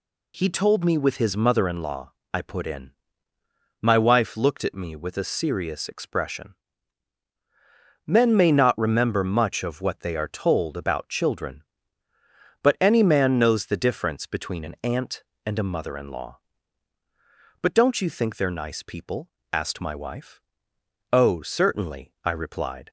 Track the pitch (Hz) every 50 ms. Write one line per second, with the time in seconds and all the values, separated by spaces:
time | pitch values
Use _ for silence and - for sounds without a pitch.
0 | _ _ _ _ _ _ _ - 180 196 185 - 196 208 214 196 170 175 165 156
1 | 135 139 - - 120 104 98 104 110 120 120 113 98 90 87 85 80 76 69 67
2 | 64 - _ _ _ _ - 90 - - - 92 78 80 76 67 65 65 _ _
3 | _ _ _ _ _ _ _ _ _ _ _ _ _ _ _ _ - 117 113 113
4 | 110 117 120 123 113 - - 110 117 143 - - - - - 98 92 82 80 76
5 | 78 90 90 98 92 - - - - 156 120 98 87 80 78 - - - - -
6 | - _ - 92 78 - - - - - - _ _ _ _ _ _ _ _ _
7 | _ _ _ _ _ _ _ _ _ _ _ _ _ _ _ _ _ _ _ _
8 | _ - 165 220 247 240 226 202 180 165 151 143 131 127 - - 110 110 110 117
9 | 123 120 101 101 95 92 98 113 113 101 - - - 104 - - 92 95 87 _
10 | - 87 82 78 78 - - - - 170 151 101 85 80 73 87 78 95 82 73
11 | - _ - - 170 156 110 82 82 69 69 71 _ _ _ _ _ _ _ _
12 | _ _ _ _ _ _ _ _ - _ _ _ - 143 - _ 180 202 226 233
13 | 214 180 156 143 135 131 131 123 120 117 113 107 - _ 104 90 - 123 117 -
14 | - 82 73 - - _ - 92 - - 92 85 80 85 - _ - 120 120 127
15 | 127 - - - _ _ _ _ _ 107 104 107 101 95 87 82 78 80 71 71
16 | 71 69 65 64 64 60 62 _ _ _ _ _ _ _ _ _ _ _ _ _
17 | _ _ _ _ _ _ _ _ _ _ _ _ - 180 _ 220 240 262 233 -
18 | 196 165 - - 117 110 110 - 98 90 90 82 76 78 73 - - - - 85
19 | - - 90 120 170 _ _ _ _ _ - 78 76 - - - 90 80 76 71
20 | 71 67 73 139 - - - _ _ _ _ _ _ _ _ _ _ _ _ _
21 | _ _ - 127 127 110 92 82 - - - - 180 196 - - 95 80 71 69
22 | 71 _ _ _ _ 87 82 80 80 - - 87 76 67 65 65 67 -